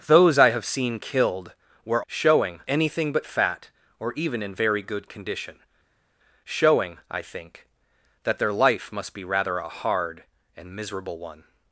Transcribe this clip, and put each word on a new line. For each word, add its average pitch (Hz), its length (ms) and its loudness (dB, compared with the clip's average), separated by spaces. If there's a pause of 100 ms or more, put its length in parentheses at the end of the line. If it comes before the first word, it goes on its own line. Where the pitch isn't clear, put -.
Those 160 320 8
I 127 100 8
have 113 160 -4
seen 123 320 -4
killed, 101 560 -2 (320)
were 117 200 0
showing 117 640 2
anything 151 440 0
but 139 120 0
fat, - 460 -2 (280)
or 117 160 -4
even 135 280 -4
in 98 120 -8
very 104 300 0
good 101 260 -8
condition, 95 500 -10 (840)
showing, 113 540 2 (140)
I 90 100 -6
think, - 460 -16 (560)
that 110 160 -2
their 107 140 0
life 113 380 2
must 101 220 -10
be 95 100 -12
rather 95 360 -2
a 82 100 -8
hard 87 540 -4 (340)
and 90 180 -16
miserable 95 440 -8
one. 80 240 -14 (280)